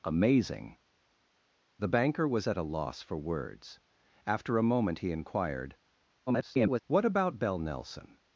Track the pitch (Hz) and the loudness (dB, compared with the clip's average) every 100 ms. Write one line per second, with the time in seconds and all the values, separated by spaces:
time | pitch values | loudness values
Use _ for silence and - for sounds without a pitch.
0 | 82 82 107 135 - 52 55 - _ _ | 0 2 4 4 2 -6 -10 -18 _ _
1 | _ _ _ _ _ _ _ _ 101 120 | _ _ _ _ _ _ _ _ 2 4
2 | 135 151 156 117 107 92 80 78 71 - | 4 2 0 2 0 -2 -2 -2 -4 -6
3 | - 82 76 80 64 50 - - _ _ | -8 -6 -2 -2 -4 -12 -20 -20 _ _
4 | _ _ - 107 - 113 113 123 101 80 | _ _ -4 -2 0 2 4 4 2 0
5 | 92 80 78 - 87 67 67 - _ _ | -4 -4 -4 -4 -2 -4 -8 -14 _ _
6 | _ _ - 123 - 131 123 123 - 170 | _ _ -2 -2 0 2 2 0 2 2
7 | 233 196 185 120 110 92 78 65 - - | 2 2 0 0 -2 -2 -2 -4 -8 -16
8 | - - _ | -18 -20 _